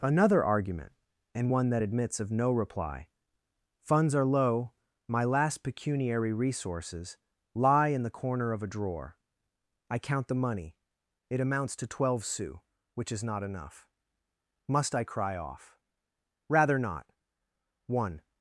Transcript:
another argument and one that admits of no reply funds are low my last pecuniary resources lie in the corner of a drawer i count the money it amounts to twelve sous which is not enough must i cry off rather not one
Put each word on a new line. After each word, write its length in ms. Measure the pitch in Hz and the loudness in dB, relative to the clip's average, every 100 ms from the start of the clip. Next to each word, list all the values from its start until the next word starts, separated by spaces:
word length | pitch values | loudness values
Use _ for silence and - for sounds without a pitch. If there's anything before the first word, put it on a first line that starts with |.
another 400 | 135 156 208 196 | 4 4 6 6
argument 500 | 87 104 98 85 58 _ _ _ _ | 4 2 0 -6 -8 _ _ _ _
and 180 | 120 123 | -2 2
one 180 | 127 127 | 4 4
that 140 | 117 | 2
admits 380 | 107 117 117 - | 0 0 -2 -4
of 100 | 104 | -2
no 220 | 110 123 | 0 2
reply 580 | 120 101 - 78 69 76 _ _ _ _ _ _ _ | 2 0 -4 -6 -6 -14 _ _ _ _ _ _ _
funds 340 | - 151 160 | 2 4 4
are 120 | 139 | 4
low 480 | 135 139 127 117 123 _ _ _ - | 4 4 4 2 -4 _ _ _ -4
my 160 | 117 | 0
last 400 | 120 139 151 - | 2 2 0 -2
pecuniary 680 | 135 - 147 143 127 117 113 | -8 -6 -4 0 0 0 0
resources 840 | 110 131 127 95 85 - 85 87 - _ _ _ | 0 -2 -2 -6 -6 -8 -10 -12 -16 _ _ _
lie 320 | 113 131 147 151 | 0 4 4 4
in 160 | 139 | 0
the 120 | 117 | -2
corner 380 | - 131 127 117 | -4 -4 -2 -2
of 80 | 110 | -2
a 60 | 104 | -4
drawer 500 | 104 98 82 65 - _ _ _ _ _ _ _ | -4 -4 -4 -10 -18 _ _ _ _ _ _ _
i 80 | 117 | -6
count 300 | - 139 127 | -2 -4 0
the 80 | |
money 420 | 127 127 104 80 _ _ _ _ _ _ | 0 0 -2 -8 _ _ _ _ _ _
it 100 | 127 | -2
amounts 340 | 131 139 135 - | 0 0 -4 -6
to 100 | 123 | -10
twelve 380 | - 131 123 | 0 0 0
sous 320 | 101 - 87 - _ _ _ | -4 -6 -8 -10 _ _ _
which 180 | - 117 | -10 -6
is 120 | 110 | -4
not 180 | 117 104 | -4 -4
enough 480 | 98 95 73 - _ _ _ _ _ _ _ _ - | -6 -8 -10 -16 _ _ _ _ _ _ _ _ -2
must 260 | 143 139 | 0 0
i 100 | 131 | -2
cry 320 | 117 - 98 | -2 -4 -4
off 440 | 92 73 67 - _ _ _ _ _ _ _ _ | -4 -8 -12 -20 _ _ _ _ _ _ _ _
rather 300 | 156 151 135 | 4 4 4
not 300 | 117 78 - _ _ _ _ _ _ _ - | 0 -4 -10 _ _ _ _ _ _ _ -4
one 340 | 123 104 78 _ _ | -2 -2 -6 _ _